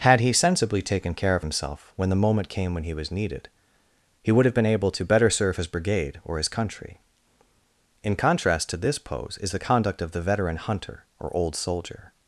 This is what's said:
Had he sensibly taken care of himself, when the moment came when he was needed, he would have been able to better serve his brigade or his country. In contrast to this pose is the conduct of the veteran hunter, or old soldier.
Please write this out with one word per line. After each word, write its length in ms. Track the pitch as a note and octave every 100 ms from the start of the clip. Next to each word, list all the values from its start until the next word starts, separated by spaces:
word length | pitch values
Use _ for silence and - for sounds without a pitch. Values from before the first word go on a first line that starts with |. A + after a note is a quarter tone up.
Had 180 | B2+ B2+
he 140 | B2
sensibly 480 | A#2 F3 F3+ G#2+ G2+
taken 320 | - G2 F2+
care 220 | E2 G2
of 80 | F#2
himself, 500 | D#2 - C#2 D2 - -
when 120 | F#2+
the 60 |
moment 320 | F#2+ G#2+ G#2+ F2+
came 260 | - F#2
when 120 | F2
he 80 | D#2+
was 180 | D#2 D#2
needed, 380 | F2+ G#2 - - _ _ _ _ _ _ _
he 100 | -
would 140 | A2+
have 100 | B2+
been 100 | A#2
able 280 | A2 G#2+ F#2+
to 120 | -
better 240 | F2+ A2 A2+
serve 280 | - G2 F2
his 100 | E2+
brigade 540 | E2+ F2+ G2+ C#2+ -
or 140 | - D#2+
his 100 | D#2
country. 540 | - G#2 - - - _ _ _ _ _ _ _ _ _ _
In 100 | G#2
contrast 540 | G2 D3 F3 F#2 D#2+ -
to 80 | E2+
this 200 | A#2 D3
pose 400 | - C2 - -
is 100 | F#2+
the 80 | F#2+
conduct 420 | - B2 G2+ -
of 120 | E2+
the 80 | F2
veteran 340 | E2+ G#2 F2+
hunter, 480 | E2 - G2+ - - _ _
or 160 | -
old 220 | F2 E2 D#2+
soldier. 560 | - F2 - - - _